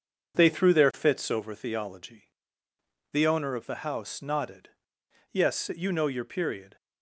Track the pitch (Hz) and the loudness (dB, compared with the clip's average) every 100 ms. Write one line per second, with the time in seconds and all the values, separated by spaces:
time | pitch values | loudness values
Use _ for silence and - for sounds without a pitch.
0 | _ _ _ - 165 160 185 156 139 - | _ _ _ 4 4 6 4 6 4 4
1 | 151 135 - 113 104 104 123 110 104 95 | 0 0 -2 -4 -4 -8 -6 -4 -6 -12
2 | - 113 _ _ _ _ _ _ _ _ | -18 -20 _ _ _ _ _ _ _ _
3 | _ 147 156 160 143 127 - 123 156 127 | _ 0 2 0 -2 -6 -6 -8 -6 -6
4 | 101 - 143 151 120 95 - _ _ _ | -8 -12 -4 -4 -4 -10 -20 _ _ _
5 | _ _ _ 190 156 - - 170 190 165 | _ _ _ 0 0 0 -8 -6 -2 0
6 | 151 123 120 - 165 101 95 _ _ _ | 0 -2 -6 -4 -4 -6 -12 _ _ _